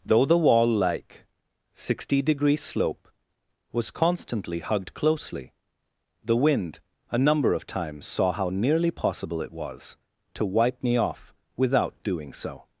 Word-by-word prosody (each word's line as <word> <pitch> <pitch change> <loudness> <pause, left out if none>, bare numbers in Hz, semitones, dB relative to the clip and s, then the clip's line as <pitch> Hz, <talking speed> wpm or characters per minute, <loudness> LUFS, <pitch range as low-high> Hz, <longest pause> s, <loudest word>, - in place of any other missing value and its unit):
Though 115 +4 +5
the 165 +4 +5
wall 115 -8 +6
like, 100 -7 -1 0.5
sixty 140 0 -1
degree 145 -1 +3
slope 155 - -2 0.6
was 120 -1 -1
constantly 120 - -1
hugged 95 +2 -3
closely, 155 - -1 0.7
the 115 +1 +3
wind 125 - +1 0.3
a 120 - +1
number 150 -1 +4
of - - -4
times 75 -6 -5
saw 95 - +2
how 95 -1 -2
nearly 145 - +2
possible 85 - -3
it - - -11
was - - -8 0.4
to - - -2
wipe 115 +6 +1
me 120 -1 +2
off 115 - -3 0.2
without 130 +1 +2
doing 80 -8 -4
so. - - -6
115 Hz, 140 wpm, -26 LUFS, 95-145 Hz, 0.7 s, wall